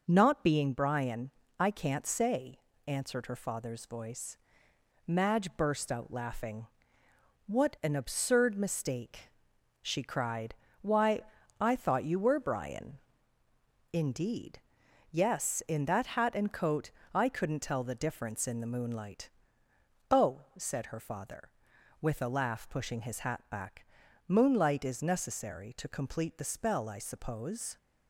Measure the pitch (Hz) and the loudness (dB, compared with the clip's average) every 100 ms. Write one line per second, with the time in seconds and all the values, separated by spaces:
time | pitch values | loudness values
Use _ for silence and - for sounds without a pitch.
0 | - 180 233 294 170 151 143 123 139 147 | 6 8 8 6 4 4 2 2 2 2
1 | 127 113 131 _ _ - 190 208 147 139 | 0 -2 -8 _ _ 0 0 2 -2 -2
2 | - - 233 175 127 127 _ _ - 139 | -2 0 2 0 -6 -18 _ _ -6 -4
3 | 131 127 - 123 - 113 117 117 - 117 | -4 -6 -6 -8 -6 -6 -6 -10 -10 -10
4 | 113 - - - _ _ _ _ _ _ | -8 -10 -12 -14 _ _ _ _ _ _
5 | - 175 196 220 185 - 151 143 - 120 | -2 2 4 2 -2 0 0 0 -2 -4
6 | - 123 120 - 113 107 113 _ _ _ | -4 -6 -4 -4 -6 -8 -12 _ _ _
7 | _ _ _ _ - 226 294 - 156 147 | _ _ _ _ -2 2 2 0 0 0
8 | 127 - - 247 247 202 202 - - 127 | -2 -4 4 4 4 2 -2 -2 -2 -4
9 | 110 - - _ _ _ _ _ - - | -8 -16 -20 _ _ _ _ _ -6 -4
10 | 123 139 120 117 113 - _ _ 196 214 | -2 -2 -2 -4 -6 -12 _ _ 2 4
11 | 220 214 - - _ _ 226 254 - 131 | 6 2 -4 -20 _ _ 0 2 2 2
12 | 147 180 220 294 - 107 73 55 50 139 | 2 2 4 2 0 -2 -4 -8 -10 -16
13 | _ _ _ _ _ _ _ _ _ 170 | _ _ _ _ _ _ _ _ _ 0
14 | 147 120 185 202 - - _ _ _ _ | 0 0 -2 -4 -8 -18 _ _ _ _
15 | _ 156 208 165 - - - 156 143 196 | _ 2 2 2 -2 -4 -2 -2 2 2
16 | 254 - 233 - 208 - 165 151 - - | 2 0 0 0 -2 0 0 0 -4 -20
17 | - 185 254 - 165 151 - 135 123 120 | -4 0 0 0 -2 -2 -2 -2 -2 -2
18 | 156 - 117 110 - 117 117 123 120 113 | -2 -2 -6 -4 -4 -2 -2 -2 -2 -4
19 | 104 90 - _ _ _ _ _ _ _ | -8 -12 -18 _ _ _ _ _ _ _
20 | _ 269 175 139 - 185 - 131 - 113 | _ 6 6 2 -18 -10 -4 -4 -4 -10
21 | - 104 98 - - _ _ - - _ | -6 -8 -8 -14 -16 _ _ -20 -20 _
22 | 156 143 123 135 127 110 - 139 - 117 | 0 0 0 0 0 -2 -6 -6 -4 -6
23 | 113 110 127 120 _ 104 95 - - - | -6 -4 -4 -4 _ -8 -8 -12 -20 -20
24 | - _ - 196 269 247 156 143 135 123 | -20 _ 2 6 6 6 4 2 -2 -2
25 | 156 185 - - 110 85 104 - - - | 0 0 -2 -8 -8 -10 -12 -12 -8 -6
26 | 135 - 165 - 139 - 226 175 107 104 | -4 -2 -4 -6 -8 -4 -2 -2 -2 -8
27 | - - - 113 127 226 - - _ _ | -10 -8 -8 -6 -6 -6 -10 -12 _ _